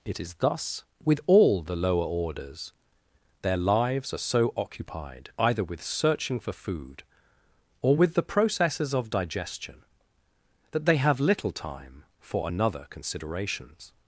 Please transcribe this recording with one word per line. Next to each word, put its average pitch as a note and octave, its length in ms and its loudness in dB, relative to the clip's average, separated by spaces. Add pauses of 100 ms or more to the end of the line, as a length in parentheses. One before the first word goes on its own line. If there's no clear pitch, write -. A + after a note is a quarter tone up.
It - 160 -6
is E2+ 160 -8
thus - 480 -2 (200)
with D3+ 240 4
all E3+ 340 8
the F2 140 -4
lower F2 300 2
orders D#2 680 -6 (720)
their F#2 140 2
lives A#2 560 2
are D#2 60 -6
so A#2 360 2
occupied C#2+ 840 -8
either A2+ 240 2
with E2+ 180 -6
searching - 580 -2
for - 120 -6
food C#2+ 500 -8 (800)
or C#3 160 4
with E3 200 2
the E3 80 2
processes E3+ 680 0
of B2 160 0
digestion F2+ 680 -4 (920)
that D3+ 160 0
they E3 100 6
have C3+ 240 4
little D3 300 2
time C2+ 520 -12 (160)
for - 300 -4
another F2+ 440 -2
considerations. - 1040 -8 (140)